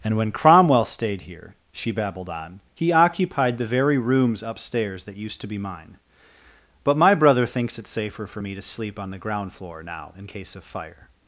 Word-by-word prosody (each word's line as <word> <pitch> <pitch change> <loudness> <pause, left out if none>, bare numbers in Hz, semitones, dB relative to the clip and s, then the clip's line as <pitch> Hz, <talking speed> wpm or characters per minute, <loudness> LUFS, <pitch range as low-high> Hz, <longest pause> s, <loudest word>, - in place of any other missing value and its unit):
"And 110 0 -1
when 110 -1 -1
Cromwell 155 - +7
stayed 105 -4 -5
here," 90 -3 -18 0.2
she 115 - -5
babbled 100 -5 -6
on, 85 +4 -11
"he 165 +1 -1
occupied 170 -7 +2
the 120 - -3
very 135 +5 +1
rooms 125 -3 +1
upstairs 110 -4 -5
that 105 - -14
used 105 +1 -9
to - - -8
be 105 0 -8
mine. 95 -5 -11 0.9
But 145 +1 +2
my 175 +5 +7
brother 145 -8 +5
thinks 120 -1 -4
it 115 - -12
safer 105 -1 -5
for 105 - -12
me 100 -1 -8
to 100 - -12
sleep 105 0 -7
on 100 -1 -9
the 95 - -12
ground 100 -1 -6
floor 85 -4 -14
now 80 -3 -12
in 100 +1 -15
case 100 -1 -11
of - - -17
fire." - - -13
110 Hz, 200 wpm, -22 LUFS, 100-125 Hz, 0.9 s, Cromwell